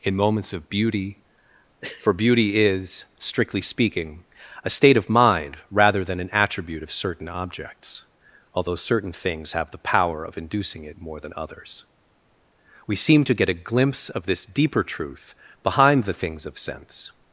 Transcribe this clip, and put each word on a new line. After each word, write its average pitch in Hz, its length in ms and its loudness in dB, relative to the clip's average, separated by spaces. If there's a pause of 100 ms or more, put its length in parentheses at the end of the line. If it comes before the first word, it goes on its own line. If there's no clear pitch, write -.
In 98 120 0
moments 104 360 2
of 85 160 -8
beauty 101 540 -2 (760)
(for - 120 2
beauty 110 480 2
is, 95 460 0 (140)
strictly - 420 -2
speaking, 85 640 -2 (380)
a - 60 -2
state 139 280 6
of 107 140 -2
mind 95 460 4 (120)
rather 104 340 4
than 90 160 -4
an 90 120 -8
attribute 90 500 -2
of 78 100 -12
certain 85 380 -6
objects, - 720 -8 (520)
although 90 340 -2
certain 101 240 0
things 80 400 -6
have 80 200 -4
the - 60 -16
power 85 460 0
of 80 140 -12
inducing 82 480 -6
it 78 160 -16
more 78 180 -12
than 78 160 -14
others) - 480 -10 (1040)
we 104 80 -2
seem 151 300 4
to 127 100 2
get 98 140 2
a 85 120 -2
glimpse 127 480 0
of - 160 -8
this 92 220 -2
deeper 139 380 0
truth - 500 -10 (300)
behind 135 400 4
the 98 100 -2
things 80 320 -6
of 71 140 -10
sense. - 500 -6 (220)